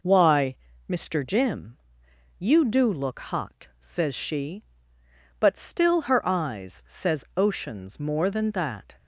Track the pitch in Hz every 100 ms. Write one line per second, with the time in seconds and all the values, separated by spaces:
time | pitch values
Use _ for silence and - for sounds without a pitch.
0 | 175 190 165 147 135 - - - - 175
1 | - 156 131 208 269 117 95 120 _ _
2 | _ _ _ _ 190 320 262 247 247 160
3 | 135 - - 160 110 _ - _ - -
4 | 156 131 - 147 139 196 _ _ _ _
5 | _ _ _ _ 208 - - - 339 339
6 | 269 262 - 185 151 107 95 - _ -
7 | 180 156 - - 208 - - 104 95 -
8 | 147 151 185 208 214 202 147 107 - -